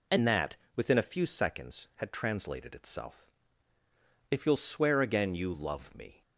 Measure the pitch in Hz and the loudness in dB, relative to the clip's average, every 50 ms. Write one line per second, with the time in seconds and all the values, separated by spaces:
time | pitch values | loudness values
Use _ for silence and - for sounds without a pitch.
0 | _ _ 185 190 117 117 113 90 76 - - _ _ _ _ - 120 - 131 120 | _ _ 2 4 4 4 4 2 0 -2 -6 _ _ _ _ -4 2 4 4 4
1 | 107 - - 180 175 - - - 101 85 - - - - - - - _ _ - | 4 0 -2 -2 -2 0 0 0 0 -2 -2 -8 -14 -12 -12 -14 -14 _ _ -10
2 | - 104 - - - 113 107 98 - 76 69 65 64 62 - - - - - 65 | -10 -8 -6 -4 -2 -2 -2 -2 -4 -6 -8 -8 -10 -14 -16 -14 -10 -8 -8 -8
3 | 58 57 - - - _ _ _ _ _ _ _ _ _ _ _ _ _ _ _ | -8 -10 -16 -20 -20 _ _ _ _ _ _ _ _ _ _ _ _ _ _ _
4 | _ _ _ _ _ _ 143 131 - 156 147 127 - - - - 151 147 147 135 | _ _ _ _ _ _ -2 0 4 2 2 2 2 -4 0 2 2 4 4 4
5 | 135 110 107 104 101 95 90 85 92 92 87 73 73 73 73 69 - - - 57 | 4 4 4 2 2 2 0 -2 -2 -2 -4 -4 -4 -6 -6 -6 -8 -16 -18 -18
6 | 55 50 - _ _ _ _ | -18 -18 -18 _ _ _ _